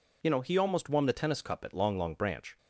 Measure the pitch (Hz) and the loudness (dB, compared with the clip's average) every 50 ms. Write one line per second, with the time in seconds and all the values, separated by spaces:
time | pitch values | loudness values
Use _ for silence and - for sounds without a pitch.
0 | _ _ _ _ - 160 147 127 127 - 180 185 190 190 185 165 - - 139 147 | _ _ _ _ 0 0 0 0 0 0 2 2 2 2 0 -2 -2 0 2 2
1 | 143 131 - - - 156 143 - - - 98 - - - - 87 98 107 101 92 | 2 2 0 0 -2 -2 -2 -2 -4 -6 -6 -6 -6 -8 -2 0 2 2 2 0
2 | 87 85 - - 104 101 80 58 - - - _ _ | -2 -2 -2 -2 -2 -2 -2 -6 -10 -16 -20 _ _